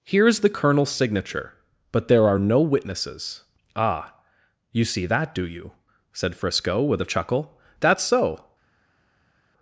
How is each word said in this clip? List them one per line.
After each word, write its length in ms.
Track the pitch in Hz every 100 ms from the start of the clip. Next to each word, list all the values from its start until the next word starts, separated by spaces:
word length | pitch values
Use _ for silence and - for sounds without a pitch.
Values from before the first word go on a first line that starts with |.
Here 240 | - 196 226
is 120 | 220
the 100 | 202
Colonel's 420 | - 143 143 143
signature, 640 | - 127 101 - - - _ _ _ _
but 160 | 117 -
there 200 | 120 107
are 120 | 98
no 240 | 101 120
witnesses." 800 | 160 139 101 92 67 - - - _ _ _ 107
"Ah! 400 | 110 80 80 _ _ _ _ _ _
you 140 | 113 113
see 200 | - 87
that 300 | 117 156 -
do 100 | 87
you," 280 | 85 82 _ _ _ _
said 220 | - 92 85
Frisco 460 | 92 - 92 98
with 200 | 143 95
a 40 | 90
chuckle, 540 | - 85 127 156 _ _ _
"that's 240 | 156 190
so. 480 | - 247 107 78 _ _ _ _ _ _ _ _ _ _ _ _